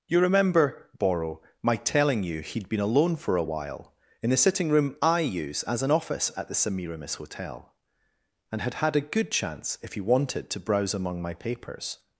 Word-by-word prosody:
You 175 Hz, -, +4 dB
remember, 180 Hz, -6 st, +4 dB
Borrow, 80 Hz, -4 st, -1 dB, 0.2 s
my 120 Hz, -, +3 dB
telling 140 Hz, -2 st, +2 dB
you 80 Hz, -3 st, -4 dB
he'd 100 Hz, +5 st, -7 dB
been 110 Hz, -, -1 dB
alone 140 Hz, +12 st, +3 dB
for 145 Hz, -, -1 dB
a 85 Hz, -, +1 dB
while 80 Hz, -3 st, -6 dB, 0.3 s
in 115 Hz, +2 st, 0 dB
the 130 Hz, -, +4 dB
sitting 190 Hz, -2 st, +5 dB
room 150 Hz, -3 st, +3 dB
I 165 Hz, +3 st, +4 dB
use 80 Hz, -, -2 dB
as 120 Hz, +2 st, -2 dB
an 135 Hz, -, +1 dB
office 160 Hz, +1 st, +1 dB
at -, -, -7 dB
the -, -, -5 dB
Semiramis 85 Hz, -7 st, -1 dB
Hotel, -, -, -11 dB, 0.8 s
and 110 Hz, -1 st, -4 dB
had 125 Hz, +3 st, -3 dB
had 155 Hz, -1 st, 0 dB
a 150 Hz, -, +5 dB
good 220 Hz, +10 st, -2 dB
chance -, -, -2 dB
if -, -, -11 dB
he -, -, -5 dB
wanted 125 Hz, +7 st, +1 dB
to -, -, -3 dB
browse 100 Hz, -2 st, 0 dB
among 90 Hz, -3 st, -4 dB
my 85 Hz, 0 st, -5 dB
papers? 120 Hz, +7 st, -7 dB
120 Hz, 190 wpm, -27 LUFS, 90-150 Hz, 0.8 s, sitting